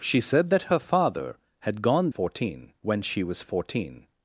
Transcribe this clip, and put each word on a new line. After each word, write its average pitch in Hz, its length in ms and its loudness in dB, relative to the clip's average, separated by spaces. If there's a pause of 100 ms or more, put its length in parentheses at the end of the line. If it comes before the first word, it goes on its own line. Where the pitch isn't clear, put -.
She - 180 0
said 160 300 2
that 190 140 2
her 170 160 2
father 92 580 0 (220)
had 104 240 -4
gone 156 260 4
fourteen 80 720 -4
when 104 200 0
she 98 220 -2
was 87 180 -4
fourteen. 85 640 -6 (180)